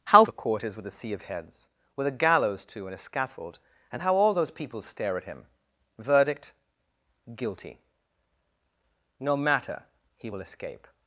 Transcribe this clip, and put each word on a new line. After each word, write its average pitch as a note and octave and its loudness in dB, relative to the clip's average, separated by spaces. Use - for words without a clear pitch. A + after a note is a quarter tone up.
How G#3+ 10
the G#3+ 2
Court A2 -4
is G#2 -6
with G2+ -12
a G2+ -8
sea A2 -8
of G2 -6
heads - -12
with C#3 -2
a C#3+ 0
gallows, B2+ 2
too, G2 -10
and F#2+ -8
a F#2 -12
scaffold F2 -8
and B2 -8
how F#3 2
all G#3 4
those E3+ 0
people A#2 -10
stare - -4
at F2+ -4
him! C#2 -14
Verdict," C#3 0
Guilty." G#2 -8
No C#3+ 0
matter; C#3+ -2
he A2+ -10
will G2+ -8
escape. - -12